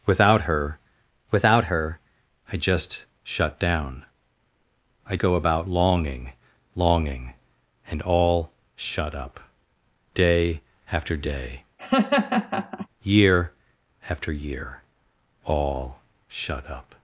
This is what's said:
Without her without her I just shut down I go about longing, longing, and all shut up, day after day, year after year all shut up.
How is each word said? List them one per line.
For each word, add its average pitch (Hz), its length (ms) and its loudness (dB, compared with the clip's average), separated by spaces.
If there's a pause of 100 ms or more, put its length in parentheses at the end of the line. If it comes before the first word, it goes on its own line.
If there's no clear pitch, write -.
Without 104 380 6
her 76 360 -4 (520)
without 110 360 4
her 80 340 -4 (520)
I - 40 -6
just - 500 -2 (160)
shut - 380 -4
down 78 440 -2 (1040)
I 98 80 -2
go 90 160 2
about 82 340 0
longing, 87 680 0 (420)
longing, 78 580 0 (560)
and 78 120 -6
all 87 500 2 (240)
shut 76 400 -6
up, 69 240 -12 (720)
day 85 480 2 (300)
after 82 240 -2
day, 67 480 -8 (1400)
year 98 520 4 (580)
after 80 220 -6
year 71 500 -10 (600)
all 69 580 -4 (260)
shut - 400 -8
up. 90 240 -14 (100)